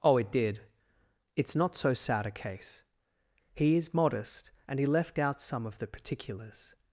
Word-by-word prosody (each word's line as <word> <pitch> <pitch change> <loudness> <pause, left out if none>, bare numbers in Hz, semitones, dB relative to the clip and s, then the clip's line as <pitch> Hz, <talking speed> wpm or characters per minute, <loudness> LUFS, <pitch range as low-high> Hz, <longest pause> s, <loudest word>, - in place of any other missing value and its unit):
Oh, 145 -4 +8
it 110 -5 -1
did. 110 -4 +1 0.7
It's - - +1
not 175 +3 +2
so 135 - +3
sad 110 -3 +3
a 105 - -4
case. 100 -1 -10 0.7
He 155 +2 +4
is 165 0 +1
modest, 165 -3 0 0.2
and 135 0 -3
he 140 - +3
left 165 +2 +1
out 140 -1 +1
some 120 -5 0
of 110 0 -11
the - - -6
particulars. 105 +2 -9
135 Hz, 175 wpm, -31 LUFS, 110-155 Hz, 0.7 s, Oh